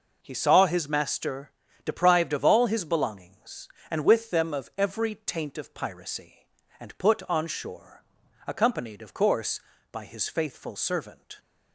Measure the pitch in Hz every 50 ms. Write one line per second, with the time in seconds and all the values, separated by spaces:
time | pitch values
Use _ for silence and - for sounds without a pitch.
0 | _ _ _ _ _ - 131 - - 151 151 185 190 160 170 180 147 139 147 147
1 | 147 - - - - 151 131 135 143 - _ _ _ _ _ _ _ - 147 -
2 | 175 180 180 175 170 131 147 131 117 156 196 233 247 196 214 214 175 147 165 160
3 | 139 113 104 98 87 92 95 _ _ - - - - - - _ - - - 156
4 | 139 170 226 226 226 - - 165 160 165 151 139 123 - _ - 196 190 - 220
5 | 226 220 214 - _ - - 170 156 143 _ 156 139 - _ - 139 110 92 90
6 | 87 - - - 87 - _ _ _ _ _ _ _ _ _ _ 120 104 - _
7 | - 202 214 214 - - 175 156 160 160 - - - 107 90 - - - - -
8 | _ _ _ _ _ _ _ _ - - 151 - 214 247 226 165 123 113 107 98
9 | 110 101 _ - 196 214 143 113 107 - - - _ _ _ _ _ _ - 110
10 | 107 98 117 107 - - - 170 160 147 - - - 127 104 - - - 180 165
11 | 131 107 76 _ _ _ - - _ _ _ _ _ _